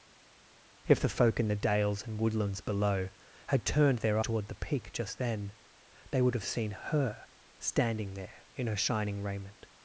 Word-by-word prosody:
If -, -, +7 dB
the -, -, +2 dB
folk 120 Hz, -1 st, +3 dB
in 115 Hz, -, +2 dB
the 105 Hz, -, +1 dB
dales 105 Hz, +1 st, +1 dB
and 110 Hz, -1 st, -6 dB
woodlands 110 Hz, -3 st, 0 dB
below 100 Hz, -2 st, 0 dB, 0.4 s
had -, -, +1 dB
turned 140 Hz, -5 st, +4 dB
their 110 Hz, -1 st, +2 dB
toward 110 Hz, -2 st, -1 dB
the -, -, -8 dB
peak 145 Hz, -6 st, -4 dB
just 115 Hz, -4 st, -4 dB
then, 110 Hz, -5 st, -3 dB, 0.6 s
they 130 Hz, -, +2 dB
would 125 Hz, -1 st, +4 dB
have 115 Hz, -5 st, -2 dB
seen 110 Hz, -1 st, -2 dB
her 120 Hz, -2 st, -2 dB, 0.3 s
standing 110 Hz, -4 st, 0 dB
there 95 Hz, -1 st, -11 dB
in 125 Hz, -4 st, -2 dB
her 110 Hz, -, -1 dB
shining 105 Hz, -1 st, 0 dB
raiment. 100 Hz, 0 st, -7 dB
110 Hz, 170 wpm, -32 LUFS, 100-115 Hz, 0.6 s, If